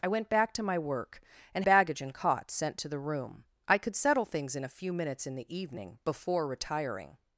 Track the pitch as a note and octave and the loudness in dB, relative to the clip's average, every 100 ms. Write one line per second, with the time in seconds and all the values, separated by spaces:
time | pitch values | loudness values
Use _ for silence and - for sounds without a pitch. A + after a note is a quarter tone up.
0 | F#3 A3 G#3+ A3 A3 - G#3 F3 D3+ C3 | 0 -2 2 2 2 0 0 0 0 -4
1 | - - _ - - F#3 F#3+ G3 F3+ C#3 | -4 -14 _ -20 -8 0 8 8 6 -2
2 | C3+ - F3+ C3 - - D3+ - D3 C#3+ | -8 0 2 2 -2 -4 -4 -4 -8 -6
3 | C#3+ D3 A#2+ - - _ - G3+ - G3 | -2 -4 -4 -12 -20 _ 2 2 2 0
4 | C#4+ C#4+ G#3+ D#3 C#3 C3+ C3+ - F#3 F3 | 2 2 0 -4 -4 -6 -8 -8 -6 -2
5 | D#3 B2+ C#3+ C3 - F3 F3+ A#2+ F#2+ A2+ | -4 -4 -6 -8 -8 -8 -8 -10 -12 -4
6 | - - - F3+ D3 B2+ - D3+ C#3 G2 | -4 -2 0 0 0 -4 -4 -2 -2 -4
7 | D2 - _ | -8 -20 _